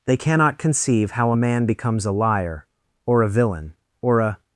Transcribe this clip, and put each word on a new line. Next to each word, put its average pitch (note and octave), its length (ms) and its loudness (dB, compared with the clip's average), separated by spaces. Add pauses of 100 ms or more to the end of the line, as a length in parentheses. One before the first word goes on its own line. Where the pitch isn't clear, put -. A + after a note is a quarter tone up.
They C3 100 2
cannot D3+ 440 0
conceive A#2 540 0
how A#2 200 0
a A#2 40 2
man A#2+ 300 0
becomes A2+ 400 -2
a G#2 60 -2
liar, G2 560 -2 (380)
or A#2+ 180 2
a G#2 60 2
villain, G2 460 -2 (260)
or A#2+ 200 2
a. A2 180 -2 (160)